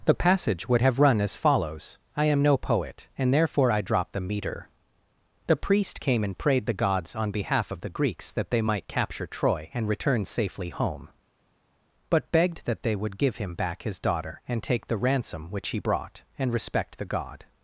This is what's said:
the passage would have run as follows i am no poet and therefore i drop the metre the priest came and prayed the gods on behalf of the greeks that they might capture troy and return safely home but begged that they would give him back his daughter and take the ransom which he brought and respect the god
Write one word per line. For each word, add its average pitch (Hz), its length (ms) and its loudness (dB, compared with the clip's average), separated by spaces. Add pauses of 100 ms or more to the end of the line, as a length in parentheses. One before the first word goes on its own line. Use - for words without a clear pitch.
the 147 100 4
passage 175 520 2
would 120 140 4
have 127 180 2
run 135 220 6
as 104 140 0
follows 85 640 0 (180)
i 151 80 2
am 147 160 2
no 143 160 6
poet - 500 -2 (100)
and 127 160 2
therefore 147 360 2
i 107 120 2
drop 95 320 0
the 95 80 0
metre 95 480 -4 (800)
the 156 100 4
priest - 420 0
came 120 240 2
and 101 140 -2
prayed 131 280 2
the 104 140 -2
gods 98 340 0
on 107 180 -2
behalf 104 420 -2
of 92 80 -8
the 101 100 -6
greeks 120 400 -2
that - 220 -2
they 117 100 2
might 107 240 0
capture - 400 -4
troy 85 480 -2
and 113 140 -2
return 110 360 0
safely 95 460 -2
home 76 380 -4 (1000)
but - 240 0
begged 170 320 2
that 113 200 -4
they 110 120 0
would 101 220 -4
give 135 180 0
him 90 180 -4
back 87 280 -4
his 104 160 -4
daughter 80 500 -2
and 117 140 -2
take - 240 -2
the 120 100 -2
ransom 104 540 -2
which 98 180 -4
he 110 100 -2
brought 98 460 -2 (160)
and 127 160 0
respect - 460 -4
the 101 60 -6
god 71 400 -6 (180)